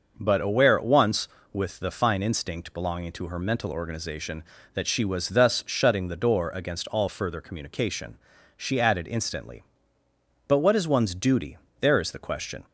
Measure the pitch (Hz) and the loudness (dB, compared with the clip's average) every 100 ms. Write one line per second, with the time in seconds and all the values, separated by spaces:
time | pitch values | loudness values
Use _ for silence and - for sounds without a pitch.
0 | _ - 101 98 95 110 135 107 117 143 | _ -4 2 2 2 4 6 4 6 6
1 | 107 113 - _ _ 101 92 - 92 - | 6 0 -6 _ _ -4 -4 -4 -6 0
2 | 117 98 104 - - 85 - 87 87 87 | 0 2 0 -2 -4 -8 -8 -6 -4 -4
3 | 87 - 87 87 92 117 98 73 82 80 | -8 -8 -8 -4 -2 -2 -4 -4 -6 -8
4 | 82 78 - 78 78 - - - 87 - | -8 -8 -8 -10 -10 -20 -10 -6 -4 -2
5 | 104 92 - 101 120 - - - 131 104 | 0 -2 0 4 4 2 -6 2 2 2
6 | 90 85 120 101 82 92 90 85 - 110 | -4 -2 2 2 0 -6 -8 -8 -4 -2
7 | 98 - 92 80 - 85 71 - 110 - | -2 -2 -4 -6 -10 -12 -10 -4 -4 -4
8 | 57 55 _ _ _ _ - 131 117 95 | -10 -16 _ _ _ _ -4 2 4 2
9 | 80 117 - 76 57 58 _ _ _ _ | -2 -4 -4 -8 -10 -16 _ _ _ _
10 | _ _ _ _ - 143 175 214 165 135 | _ _ _ _ 2 4 6 2 2 2
11 | 107 92 127 127 73 - _ _ 139 131 | 2 0 2 2 0 -14 _ _ 2 2
12 | 80 - - 69 - - - | 0 -8 -6 -6 -6 -12 -12